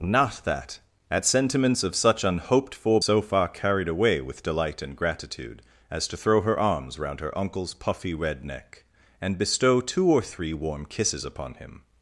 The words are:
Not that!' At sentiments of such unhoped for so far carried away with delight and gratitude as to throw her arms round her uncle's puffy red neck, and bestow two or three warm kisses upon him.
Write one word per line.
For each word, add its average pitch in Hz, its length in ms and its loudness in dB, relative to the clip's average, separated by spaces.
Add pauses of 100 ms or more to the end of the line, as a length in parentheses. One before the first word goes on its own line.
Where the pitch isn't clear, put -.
Not 113 440 0
that!' 71 340 -4 (320)
At 87 140 0
sentiments 131 580 2
of 90 120 -2
such - 280 4
unhoped 101 500 2
for 110 260 4
so 104 220 4
far 98 260 2
carried 95 400 -2
away 85 340 2
with 65 220 -10
delight 80 400 -2
and 69 140 -10
gratitude 67 680 -6 (280)
as 82 180 -6
to 85 80 -8
throw 110 240 4
her 107 180 0
arms 76 400 0
round 71 220 -6
her 78 180 -6
uncle's 92 360 -4
puffy - 380 -4
red 76 320 -4
neck, 67 380 -14 (380)
and 92 180 -2
bestow 127 420 2
two 180 300 2
or 135 100 6
three 82 320 -6
warm 76 320 -6
kisses 73 400 -4
upon 65 300 -10
him. - 280 -18 (180)